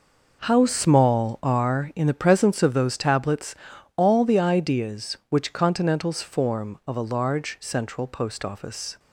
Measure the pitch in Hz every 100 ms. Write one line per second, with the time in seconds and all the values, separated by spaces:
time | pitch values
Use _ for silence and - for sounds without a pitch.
0 | _ _ _ _ - 240 254 - - 139
1 | 127 117 113 - 135 123 120 131 143 -
2 | 151 143 175 190 214 - 156 127 127 -
3 | 147 135 135 147 - - - - _ -
4 | 185 226 233 208 175 180 151 127 110 104
5 | - - _ 147 - - 175 175 170 156
6 | 170 156 - - 127 110 104 98 - 123
7 | 113 120 127 147 147 - - 131 113 -
8 | 127 - 113 - 101 101 - - - -
9 | _